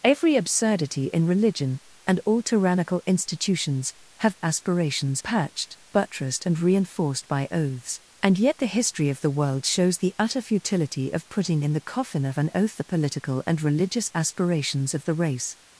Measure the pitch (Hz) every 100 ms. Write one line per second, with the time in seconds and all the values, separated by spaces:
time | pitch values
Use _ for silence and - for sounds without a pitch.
0 | 240 285 330 277 170 - 220 202 147 143
1 | 135 165 165 185 220 - 135 131 - -
2 | - 180 - 226 - 220 185 180 165 180
3 | - 185 - 160 - 180 - 135 131 -
4 | - - 220 - 165 - - 175 160 -
5 | 139 135 - 220 147 - - - - 202
6 | 190 - 135 - 180 160 170 196 185 -
7 | 151 139 - 139 139 170 147 127 - -
8 | - - 196 185 254 311 240 202 233 -
9 | 143 139 151 139 143 135 - - 180 175
10 | 185 - 220 269 - 208 - 185 151 -
11 | 135 165 - - 175 156 147 151 - 247
12 | 262 156 135 135 147 175 214 - - 175
13 | 143 147 - 131 - 160 151 147 185 247
14 | - 170 160 - 175 165 135 139 135 151
15 | - 160 165 127 - - -